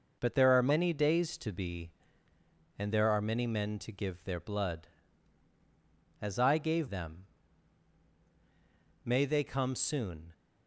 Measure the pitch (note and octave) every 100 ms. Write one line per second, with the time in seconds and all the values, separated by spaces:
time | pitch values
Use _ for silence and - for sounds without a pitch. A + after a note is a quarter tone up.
0 | _ _ A#2+ - C3 B2+ B2+ D3+ F3 D3
1 | D3 E3 E3 - A#2 F#2 F2+ F2 E2+ _
2 | _ _ _ _ _ _ _ - G#2 G#2+
3 | G#2+ G#2+ G#2+ A2+ A#2+ A2 G#2 G#2+ - G2
4 | G2 F2 - F2 - G#2 F#2+ E2 - _
5 | _ _ _ _ _ _ _ _ _ _
6 | _ _ G#2 G2+ B2+ D#3 D3+ E3 C3+ G2
7 | E2 E2 F#2+ _ _ _ _ _ _ _
8 | _ _ _ _ _ _ _ _ _ _
9 | A#2+ B2 C#3 D3+ C#3 C3+ C3 B2+ - D3
10 | G2+ E2 E2 - _ _